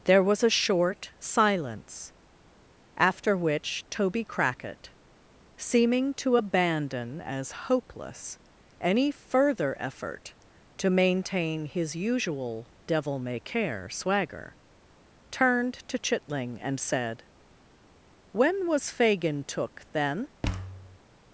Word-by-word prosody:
There 190 +1 +8
was 205 +3 +2
a 230 - +8
short 185 -3 +2
silence, 180 - 0 0.8
after 190 +3 +3
which 155 -4 -1
Toby 210 +2 0
Crackit, - - -3 0.7
seeming 250 +3 +3
to 250 -2 +3
abandon 160 - 0
as 135 -4 -7
hopeless 255 -1 -3 0.4
any 240 +11 +3
further 280 0 +1
effort - - -8 0.4
to 195 - +1
maintain 185 -4 +2
his 165 +1 -4
usual 160 - -3 0.2
devil 150 -4 -1
may 125 -2 -5
care 145 - -3
swagger, 195 +2 -2 0.8
turned 250 -1 +2
to 255 - -3
Chitling 140 - -3
and 135 +2 -4
said, 115 -3 -2 1.1
"When 340 - +2
was 295 -4 0
Fagin 175 - +2
took - - -6
then?" 155 - -1
185 Hz, 100 wpm, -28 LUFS, 145-235 Hz, 1.1 s, There